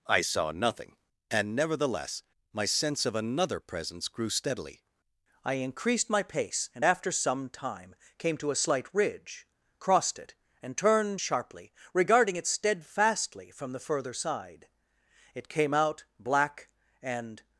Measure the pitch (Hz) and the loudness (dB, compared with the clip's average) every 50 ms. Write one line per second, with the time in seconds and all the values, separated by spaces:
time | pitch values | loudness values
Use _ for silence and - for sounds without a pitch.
0 | _ - 107 92 82 - - 98 82 78 78 87 110 117 - - 55 50 - _ | _ 4 4 4 4 2 0 0 0 0 0 2 0 0 0 -2 -14 -16 -18 _
1 | _ _ _ _ _ _ 113 107 104 104 110 127 156 160 160 135 147 135 107 80 | _ _ _ _ _ _ 0 0 0 0 0 0 0 0 0 0 0 -2 -2 -4
2 | 69 - - - _ _ _ _ _ _ - 107 104 98 - - - 151 147 - | -6 -8 -10 -12 _ _ _ _ _ _ -4 -2 -2 0 0 0 0 -2 -2 -2
3 | - 127 104 110 110 113 123 160 185 - 104 82 _ - - 85 80 71 82 87 | -2 -2 -2 -2 -4 -2 0 -2 0 -2 -2 -8 _ -8 -8 -8 -8 -8 -8 -8
4 | - - _ - 113 107 - - - 143 127 101 80 69 67 - _ _ _ _ | -10 -8 _ -4 -4 -2 -2 -2 -2 -4 -4 -4 -8 -12 -12 -16 _ _ _ _
5 | _ _ _ _ _ _ _ _ _ 127 135 135 131 131 - - - 233 247 214 | _ _ _ _ _ _ _ _ _ -4 -4 -2 -4 -6 -6 -2 0 0 2 2
6 | - - 214 208 190 - - 151 113 92 - - - - _ 120 143 170 180 - | 0 2 0 0 0 0 -2 -2 -2 -2 -2 -4 -6 -6 _ 2 4 4 4 2
7 | - 190 160 - - 143 131 135 135 123 - - 143 127 107 92 90 95 92 _ | 0 -2 -2 0 0 0 0 0 -4 -8 -10 -8 -8 -8 -8 -8 -14 -20 -20 _
8 | - - _ _ - 165 156 - 151 147 135 - - 165 147 131 120 - - 202 | -20 -20 _ _ -2 -2 -2 0 -2 -2 0 0 2 2 2 0 0 -2 0 2
9 | 208 143 95 - _ - - - - _ _ _ _ _ _ _ - - 185 170 | 2 2 0 -6 _ -16 -16 -16 -18 _ _ _ _ _ _ _ 4 6 6 6
10 | - - - - - - - _ _ _ _ _ - 127 127 - 180 214 220 220 | 6 2 -6 -6 -16 -16 -20 _ _ _ _ _ -12 -8 -8 2 4 4 6 6
11 | 214 208 202 180 - - 156 123 117 _ - 87 92 - _ _ - - _ 180 | 2 0 -4 -4 -2 0 0 0 -2 _ -14 -18 -18 -20 _ _ -20 -2 _ 2
12 | 180 - 220 247 233 202 180 170 165 - - - - 208 214 175 151 - - 202 | 6 8 8 6 6 4 0 -2 -2 -2 -4 0 0 0 0 0 -6 -6 0 2
13 | 208 220 214 - - - - 98 92 90 - - 147 127 127 127 - - 156 139 | 4 4 4 0 -4 -6 -8 -14 -16 -16 -12 -10 -10 -8 -8 -8 -2 -2 -2 -2
14 | 127 131 117 - - 165 147 113 95 90 82 76 - _ _ _ _ _ _ _ | -2 -6 -8 -6 -4 -4 -4 -4 -6 -12 -18 -20 -20 _ _ _ _ _ _ _
15 | _ _ _ _ - _ _ 123 - _ - 156 151 143 143 151 156 156 156 - | _ _ _ _ -20 _ _ -14 -14 _ 0 0 0 2 4 2 2 2 0 -6
16 | - _ _ _ 98 120 139 139 143 147 - - - _ _ _ _ _ _ _ | -14 _ _ _ -2 2 4 4 4 2 -2 -16 -20 _ _ _ _ _ _ _
17 | - 135 123 120 117 113 110 - _ _ _ | -6 -4 -4 -4 -4 -8 -12 -16 _ _ _